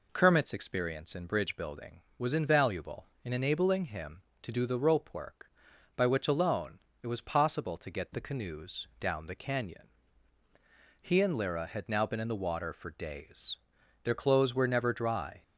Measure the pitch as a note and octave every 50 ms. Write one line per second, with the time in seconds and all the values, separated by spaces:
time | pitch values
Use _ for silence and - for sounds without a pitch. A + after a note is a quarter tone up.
0 | _ _ _ - F3+ F#3 F3 D#3 C3+ - - G2 - - - F#2 F2 E2 D#2+ D#2
1 | D#2+ - - F2+ F2 F2 G#2+ G#2 G2+ D#2+ - - E2+ D2+ D2 - - - - -
2 | _ _ _ - B2 B2 C#3 D#3+ D#3 C#3 D#3 D3 C#3+ A#2+ G2 E2+ - C#2+ - -
3 | - _ _ _ _ B2 B2 B2+ C3 C#3 D3+ D#3 F3+ F#3 F#3+ F#3+ F#3 C3 G2+ F#2
4 | D#2 D2+ D#2 - _ _ _ _ - - A2+ B2 B2 A#2 B2+ B2 C3+ D#3+ D#3+ D3
5 | - - - D#2+ C#2+ - _ _ - _ _ _ - - - - - _ _ -
6 | B2+ B2+ C3 C3+ - - C#3+ D3+ F3+ F3+ C3 F#2 D#2+ - - - _ _ _ _
7 | - A#2+ A#2+ A2+ - - - D3 D3 D#3 - - A#2+ G2 E2+ - - G2 F2 G2
8 | F2+ _ - B2+ - - C#3 C3 G#2 F2 D#2 D2+ D#2+ - - - - - _ _
9 | - F#2+ E2 D#2 D#2+ D#2+ F#2 _ - - C3+ C3+ A#2 F2+ E2 - - _ _ _
10 | _ _ _ _ _ _ _ _ _ _ _ _ _ _ _ - - _ _ _
11 | _ - F3 F#3 G3+ G3 D#3+ A2+ G2+ F#2 E2+ E2 E2 - - A2 G2 - G#2+ G#2
12 | A2 A2 - A2 A2+ A#2 A2+ G2 F#2+ F2 E2 E2+ F2 E2 - - - E2 - -
13 | E2+ D#2 D2 C#2+ - - - - - - - - _ _ _ _ _ _ _ _
14 | _ A#2+ A#2 - - C#3 C3+ C3+ C3+ B2+ B2 C3 B2+ B2 B2+ B2 A#2 A#2+ A#2 -
15 | A#2 A2+ A2+ G2 D2 - - - _ _ _